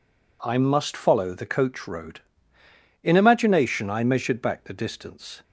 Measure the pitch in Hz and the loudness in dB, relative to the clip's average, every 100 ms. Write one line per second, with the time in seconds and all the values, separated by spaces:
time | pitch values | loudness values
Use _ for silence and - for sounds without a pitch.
0 | _ _ _ _ 117 123 135 143 - - | _ _ _ _ -4 0 2 0 -2 -2
1 | - 120 92 90 113 - 131 - - 82 | 2 2 0 -8 -6 -2 -2 -4 -12 -12
2 | 80 - _ _ _ _ _ _ _ _ | -12 -18 _ _ _ _ _ _ _ _
3 | 170 175 214 233 220 180 117 - 101 107 | 2 6 6 4 4 2 2 -2 -4 -2
4 | 120 131 - 117 120 90 - 95 110 - | 0 0 -2 -2 -2 -6 -12 -8 -8 -8
5 | - - - - _ | -16 -18 -20 -20 _